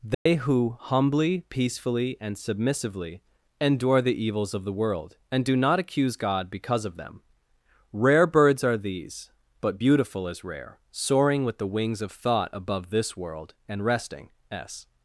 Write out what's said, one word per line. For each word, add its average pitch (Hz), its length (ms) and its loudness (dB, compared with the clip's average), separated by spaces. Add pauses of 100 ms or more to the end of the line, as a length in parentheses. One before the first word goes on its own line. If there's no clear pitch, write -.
They 123 320 2
who 123 420 0
humbly, 147 720 2
peacefully, 123 720 -2
and 104 180 -6
submissively 101 800 -4 (380)
endure 131 420 4
the 123 140 2
evils 107 400 -2
of 98 80 -4
the 98 100 -4
world, 98 440 -4 (120)
and 131 160 0
do 131 120 2
not 143 240 2
accuse 135 340 -2
God 95 340 -4
because 107 360 -4
of 90 100 -8
them. 82 260 -14 (680)
Rare 139 340 6
birds 147 380 4
are 120 140 2
these, 95 540 -8 (280)
but 98 220 -2
beautiful 117 500 2
as 85 160 -10
rare, 76 340 -12 (140)
soaring 139 540 2
with 113 100 -2
the 107 100 -4
wings 107 360 -2
of 98 100 -8
thought 117 400 -2
above 95 380 -6
this 110 260 -2
world, 80 380 -10 (120)
and 101 200 -6
resting, 113 420 -2 (220)
S. - 360 -12 (180)